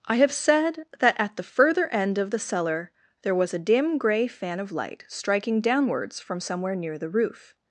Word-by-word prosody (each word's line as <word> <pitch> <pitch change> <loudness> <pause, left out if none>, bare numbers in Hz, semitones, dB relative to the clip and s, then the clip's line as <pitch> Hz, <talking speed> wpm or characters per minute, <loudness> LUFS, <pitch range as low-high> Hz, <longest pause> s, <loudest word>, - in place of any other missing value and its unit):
I 225 - +1
have 280 +3 +6
said 315 +2 +2
that 240 -2 +6
at 210 -1 -1
the 180 - -7
further 320 - +4
end 200 -3 0
of 200 0 -1
the 230 - -1
cellar 170 -4 -3 0.3
there 190 -2 0
was 180 0 +1
a 175 - -2
dim 270 - +2
grey 225 0 +2
fan 190 -7 -7
of 200 0 -7
light 155 -2 -7
striking 205 +2 -1
downwards 250 +3 0
from 185 -2 -7
somewhere 185 +1 -4
near 165 -4 -6
the 160 +1 -7
roof. 225 +6 -2
210 Hz, 205 wpm, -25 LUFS, 180-250 Hz, 0.3 s, have